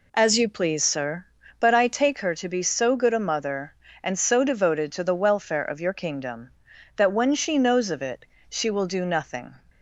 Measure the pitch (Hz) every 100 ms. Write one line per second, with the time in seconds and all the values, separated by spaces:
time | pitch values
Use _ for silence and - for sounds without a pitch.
0 | _ - 220 214 226 - 175 151 - 156
1 | 143 170 - _ - _ 233 233 247 -
2 | 285 269 190 160 180 180 175 - 233 262
3 | 240 226 190 151 139 139 143 _ - -
4 | 180 190 - 240 269 233 185 156 151 -
5 | 175 180 208 208 - 151 - 147 175 190
6 | 170 139 131 117 123 _ _ - - -
7 | 202 202 254 285 - 302 247 247 208 143
8 | 131 - - _ - - 226 202 185 185
9 | 180 165 - 123 123 135 _ _